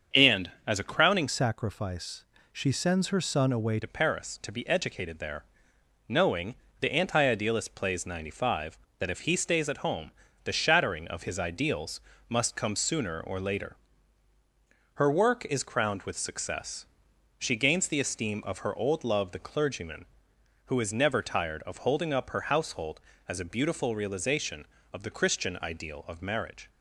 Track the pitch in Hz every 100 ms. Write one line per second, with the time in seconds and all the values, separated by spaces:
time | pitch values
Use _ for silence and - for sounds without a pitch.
0 | _ 135 135 101 87 - - 101 - -
1 | 165 196 139 - 123 - 107 - 98 90
2 | - - _ _ _ - 139 123 175 185
3 | 180 196 - 147 131 120 113 110 - -
4 | 156 - - - - 107 - 175 147 -
5 | 85 80 76 73 - _ _ _ _ _
6 | - 127 - 90 90 - - _ 131 139
7 | 190 156 139 107 104 113 - - 98 90
8 | 90 85 78 - 123 87 78 - _ _
9 | 90 - - 170 - 165 147 135 170 95
10 | 78 - - _ - - - 165 131 80
11 | 82 - - 92 87 87 147 87 80 -
12 | - - _ 117 117 - 110 101 - 165
13 | 98 80 - 95 95 98 90 - _ _
14 | _ _ _ _ _ _ _ _ _ -
15 | 143 156 226 240 - 135 - 123 107 98
16 | 95 - - - - 76 - - - _
17 | _ _ _ _ - 117 135 175 - 147
18 | 127 - 110 104 - 95 107 98 120 160
19 | 120 104 95 - - 151 147 - 82 78
20 | - _ _ _ _ _ - 127 107 110
21 | 147 107 - 98 85 78 - - 123 151
22 | 170 135 123 101 - 151 - - 80 -
23 | - - - 90 87 110 151 160 131 107
24 | 101 98 127 151 - 78 - _ _ 101
25 | 104 - 185 - 98 90 82 82 80 73
26 | - 85 95 110 85 - - _